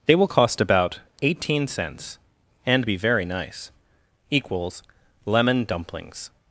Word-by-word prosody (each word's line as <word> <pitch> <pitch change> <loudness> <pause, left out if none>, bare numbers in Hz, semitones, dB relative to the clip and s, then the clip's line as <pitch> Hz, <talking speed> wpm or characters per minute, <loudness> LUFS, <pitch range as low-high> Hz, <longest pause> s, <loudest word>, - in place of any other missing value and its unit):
They 150 - +9
will 200 +3 +5
cost 120 -8 +3
about 95 -5 +2 0.2
eighteen 145 -1 0
cents, 135 - -7 0.5
and 125 -1 +3
be 105 -4 -1
very 110 0 +1
nice. 90 -2 -8 0.6
equals 90 -11 -2 0.4
Lemon 120 +3 +3
Dumplings. 85 -4 -9
120 Hz, 120 wpm, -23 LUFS, 95-140 Hz, 0.6 s, They